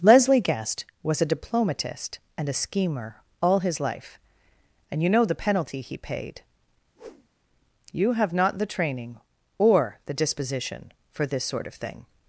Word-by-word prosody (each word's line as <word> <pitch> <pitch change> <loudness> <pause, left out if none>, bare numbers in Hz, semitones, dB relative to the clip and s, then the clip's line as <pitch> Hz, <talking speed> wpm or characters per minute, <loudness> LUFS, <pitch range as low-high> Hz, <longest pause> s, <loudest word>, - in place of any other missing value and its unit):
"Leslie 255 +4 +10
Guest 110 - -2 0.2
was 155 0 0
a 165 - +4
diplomatist 200 +9 -2 0.2
and 150 -3 -4
a - - -2
schemer 135 - -2 0.2
all 180 +3 +4
his 180 -5 -1
life, - - -5 0.7
and 155 +2 -2
you 175 - +4
know 230 +4 +6
the 165 - -1
penalty 190 -9 -1
he 130 - -9
paid. - - -8 1.5
You 210 +8 +2
have 220 -5 +1
not 185 +2 +2
the 210 - 0
training 130 - -4 0.4
or 190 - +5
the 145 - -5
disposition 140 -3 -3 0.2
for 150 - -2
this 135 -2 -3
sort - - -3
of - - -14
thing. - - -10
165 Hz, 150 wpm, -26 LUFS, 140-200 Hz, 1.5 s, Leslie